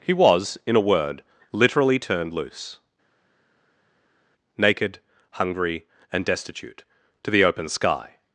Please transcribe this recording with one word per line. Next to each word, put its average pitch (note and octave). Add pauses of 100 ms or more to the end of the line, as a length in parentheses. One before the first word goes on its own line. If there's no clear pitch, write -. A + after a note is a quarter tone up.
He F#3
was, G2+
in A2+
a G2+
word, D2+ (280)
literally C3
turned E2+
loose, - (1800)
naked, G#2 (340)
hungry, F2+ (260)
and F#2
destitute, - (400)
to -
the G2+
open E2+
sky. D2 (180)